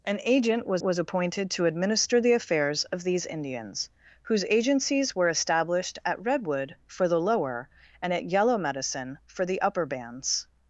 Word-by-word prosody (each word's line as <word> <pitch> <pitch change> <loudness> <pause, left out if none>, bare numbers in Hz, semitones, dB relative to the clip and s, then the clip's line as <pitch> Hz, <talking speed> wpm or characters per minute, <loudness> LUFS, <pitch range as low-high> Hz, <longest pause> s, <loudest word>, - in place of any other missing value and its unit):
An 200 0 -2
agent 235 -1 +3
was 185 -5 -1
was 180 -2 0
appointed 180 +2 -2
to 175 -1 +1
administer 195 +8 +3
the 240 0 +5
affairs 150 -10 +1
of 185 -1 -7
these 180 -1 0
Indians, 125 -10 -6 0.3
whose 215 -4 0
agencies 275 +4 +2
were 180 -2 +3
established 165 +2 +1
at - - -2
Redwood 155 - -2
for 185 - 0
the 170 -1 +2
lower 140 - -1 0.3
and 180 0 -2
at 175 - -2
Yellow 205 +7 +3
Medicine 135 - -4
for 185 - -4
the 185 +1 -2
upper 195 -3 +1
bands. 125 - -3
180 Hz, 165 wpm, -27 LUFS, 150-215 Hz, 0.3 s, the